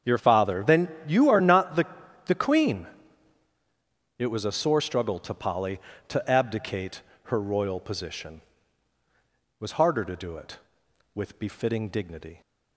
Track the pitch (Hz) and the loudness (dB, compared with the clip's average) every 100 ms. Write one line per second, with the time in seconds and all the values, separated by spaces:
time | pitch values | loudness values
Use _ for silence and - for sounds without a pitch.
0 | 127 120 127 110 101 92 107 160 180 - | 0 2 6 6 4 0 4 4 2 -8
1 | 147 180 294 208 180 180 185 156 165 - | -2 4 6 6 6 6 4 -2 -2 -6
2 | - - - 180 - 311 302 98 85 - | -20 -16 -4 -2 2 2 2 -2 -10 -20
3 | _ _ _ _ _ _ _ _ _ _ | _ _ _ _ _ _ _ _ _ _
4 | _ _ 123 110 101 - 156 151 - 127 | _ _ -4 -2 -4 -4 0 0 0 -2
5 | 110 87 - - 101 87 95 95 - - | -2 -6 -8 -6 -4 -4 -6 -8 -14 -20
6 | _ 139 - 131 123 107 - 98 92 - | _ -6 0 0 0 -6 -6 -8 -8 -12
7 | _ _ - 113 101 101 101 92 - 98 | _ _ -6 -4 -2 -2 -2 -4 -8 -10
8 | 85 - 80 80 _ _ _ _ _ _ | -10 -12 -14 -18 _ _ _ _ _ _
9 | _ _ _ _ _ _ 110 - 165 131 | _ _ _ _ _ _ -10 2 2 2
10 | 95 90 90 80 76 - _ _ _ _ | -4 -8 -10 -12 -14 -20 _ _ _ _
11 | _ 104 98 - 107 - 117 113 107 107 | _ -10 -10 -8 -10 -4 -4 -2 -4 -6
12 | 87 82 80 82 _ _ _ | -6 -14 -16 -20 _ _ _